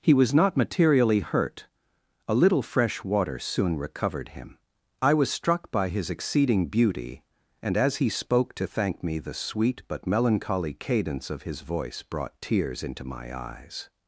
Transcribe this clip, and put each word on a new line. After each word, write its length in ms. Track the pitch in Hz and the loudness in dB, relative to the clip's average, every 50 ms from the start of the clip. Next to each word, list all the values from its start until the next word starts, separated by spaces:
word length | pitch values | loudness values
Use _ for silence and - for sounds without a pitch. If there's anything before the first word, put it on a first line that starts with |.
| _ | _
He 120 | - 147 | 6 6
was 180 | 131 131 113 135 | 6 6 6 6
not 240 | 151 185 196 - | 4 4 4 2
materially 600 | 139 117 - - - 170 160 147 131 123 113 107 104 | 0 0 0 2 2 4 6 6 6 6 4 4 2
hurt, 480 | 87 - - 131 80 - _ - - _ _ _ _ _ _ _ _ _ _ _ _ | 0 0 0 0 0 -2 _ -14 -20 _ _ _ _ _ _ _ _ _ _ _ _
a 60 | - 107 | -2 2
little 300 | 120 160 196 196 143 120 | 4 4 4 4 2 -2
fresh 400 | - - 139 120 107 - - - | 0 0 0 0 2 -2 -6 -4
water 340 | 95 101 104 92 76 65 | 0 0 0 0 0 -4
soon 400 | 60 - - - - 101 87 82 | -8 -8 -4 -2 0 0 0 0
recovered 520 | 73 71 76 _ - 110 92 76 71 62 57 | -2 -4 -6 _ -4 -4 -4 -4 -6 -8 -8
him. 280 | - 69 60 57 - _ _ _ _ _ _ _ _ _ | -12 -14 -14 -14 -18 _ _ _ _ _ _ _ _ _
I 140 | 127 139 156 | 2 2 4
was 160 | 151 139 131 | 4 2 0
struck 400 | - - - 170 170 170 - - | -2 -2 0 0 0 0 -2 -4
by 200 | - 107 95 92 | -2 0 0 0
his 200 | 85 104 85 85 | -2 -2 -2 -4
exceeding 580 | 87 - - - - 147 143 131 113 95 87 | -6 -6 -6 -2 0 2 2 4 2 2 0
beauty, 540 | 71 95 110 120 107 87 - 60 64 65 - _ _ _ _ _ _ _ _ | 0 2 2 2 2 2 -2 -8 -8 -10 -14 _ _ _ _ _ _ _ _
and 160 | - 107 90 | -4 -2 0
as 200 | 104 123 143 - | 2 2 0 0
he 120 | - 139 113 | 0 -2 0
spoke 460 | - - - _ 123 123 127 - - | 0 -4 -2 _ 2 2 2 0 -4
to 100 | - | -6
thank 400 | 98 - - - 104 98 - - | -6 -4 -2 -2 -2 -2 -2 -4
me 160 | - 82 80 80 | -4 -4 -4 -4
the 160 | - 73 69 | -6 -8 -10
sweet 480 | - - - - 107 110 127 127 - - _ | -8 -10 -6 -2 0 0 0 0 -4 -8 _
but 180 | 76 - - | -8 -6 -2
melancholy 680 | 90 98 113 123 120 110 98 - - 98 92 85 78 | 0 0 2 2 2 2 0 0 -2 -2 -2 -2 -4
cadence 580 | 71 _ - - 127 110 90 82 71 67 - - | -6 _ -4 -2 0 0 0 -2 -4 -6 -6 -6
of 120 | 78 67 | -8 -6
his 200 | - 90 73 67 | -6 -8 -8 -8
voice 400 | 67 73 85 82 65 62 - - | -6 -4 -4 -4 -4 -6 -10 -14
brought 380 | - _ - 76 69 - _ _ | -10 _ -6 -4 -4 -6 _ _
tears 400 | - - 117 98 82 67 64 - - | -4 0 0 0 0 0 -4 -6 -6
into 180 | 67 65 - | -8 -8 -8
my 340 | 65 65 65 60 60 60 64 | -10 -10 -10 -10 -10 -10 -8
eyes. 520 | 64 62 58 57 - 65 - - - - - _ _ _ | -8 -8 -10 -12 -14 -16 -14 -14 -14 -14 -16 _ _ _